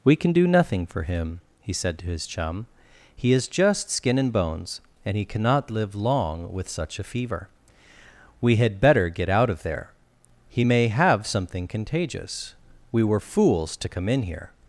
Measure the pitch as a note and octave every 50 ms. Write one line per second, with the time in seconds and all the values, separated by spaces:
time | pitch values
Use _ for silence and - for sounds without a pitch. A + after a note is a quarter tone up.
0 | _ C3+ D3+ - - F3 E3+ F3 F3+ F3 F3+ F3 E3+ - - F#2 F2 - - -
1 | D#2 E2 F2+ E2+ E2 D#2+ E2 F2 _ _ _ _ _ - F#2 - - F2+ E2 D#2
2 | F2 F2 E2+ D#2+ - - - - E2 D#2+ E2 G2 A2+ - _ _ _ _ - _
3 | _ _ _ - - A#2+ B2+ C3 - - - - F#3 G3+ G3 - - - - -
4 | - B2+ B2 C3+ C3+ B2+ A2 G#2 F2 E2 D#2+ E2 F2 - - - _ _ _ _
5 | _ G2+ G2 G#2 G2+ - - A2 G#2+ A#2+ C3+ C#3+ - - A2 A2 A2 G2+ G2+ G#2
6 | G#2 A#2+ C#3 C#3 G2 D#2 D#2 E2 E2+ - F#2 F#2+ F2+ - - - D#2+ - - -
7 | G2 - - A#2+ B2 A#2 G#2+ E2+ F2+ - _ _ _ _ _ _ _ - - -
8 | - - - - - - _ _ - A#2+ A#2 G#2+ A#2+ A2+ G2+ F#2+ - C#3+ D3+ A#2
9 | F2+ E2+ E2+ - F2+ F2 F#2+ G#2+ B2+ A#2 F#2 D#2+ - E2 - - - - _ _
10 | _ _ _ _ _ _ _ _ _ _ - B2 A#2+ A#2+ B2 A#2+ A#2+ A2+ G#2 C3
11 | F3 F#3+ C3 G#2 G#2+ - - G#2 F#2 - - F#2 F2+ F2 - G#2+ G#2+ - D3+ E3
12 | F3+ C3 - F2+ - - - - - - - _ - - - - _ _ - A#2
13 | A2 G#2 G#2+ G2+ - - - G3+ G#3+ D#3+ G#2 E2 D#2+ D#2+ - - - - - -
14 | F2+ G#2 B2+ C#3 A2+ F2 D#2+ - - - _ _ _